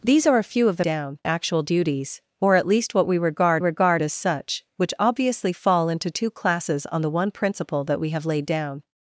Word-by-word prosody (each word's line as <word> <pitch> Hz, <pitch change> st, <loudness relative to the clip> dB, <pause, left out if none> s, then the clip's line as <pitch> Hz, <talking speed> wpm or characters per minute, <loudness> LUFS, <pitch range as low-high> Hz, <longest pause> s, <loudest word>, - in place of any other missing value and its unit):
These 285 Hz, +8 st, +5 dB
are 275 Hz, -6 st, +6 dB
a -, -, 0 dB
few 240 Hz, +3 st, +1 dB
of 195 Hz, -6 st, 0 dB
the 180 Hz, -, 0 dB
down 150 Hz, -4 st, -3 dB
actual 165 Hz, +1 st, -1 dB
duties, 150 Hz, -4 st, -2 dB, 0.2 s
or 195 Hz, -1 st, +5 dB
at 180 Hz, -, +3 dB
least 215 Hz, +3 st, +1 dB
what 185 Hz, -, +4 dB
we 185 Hz, -1 st, +1 dB
regard 170 Hz, 0 st, +2 dB
regard 175 Hz, 0 st, +2 dB
as 150 Hz, 0 st, -2 dB
such, 165 Hz, -8 st, -3 dB
which 180 Hz, -2 st, 0 dB
obviously 240 Hz, -3 st, +1 dB
fall 175 Hz, -2 st, +2 dB
into 165 Hz, +2 st, -3 dB
two 225 Hz, +8 st, -2 dB
classes 170 Hz, -8 st, -2 dB
on 165 Hz, -1 st, -3 dB
the 155 Hz, -, -1 dB
one 175 Hz, +6 st, -1 dB
principle 195 Hz, -8 st, -3 dB
that 145 Hz, 0 st, -2 dB
we 155 Hz, -, -3 dB
have 160 Hz, -1 st, -4 dB
laid 150 Hz, -3 st, -2 dB
down. 150 Hz, -3 st, -4 dB
170 Hz, 220 wpm, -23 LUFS, 155-195 Hz, 0.2 s, are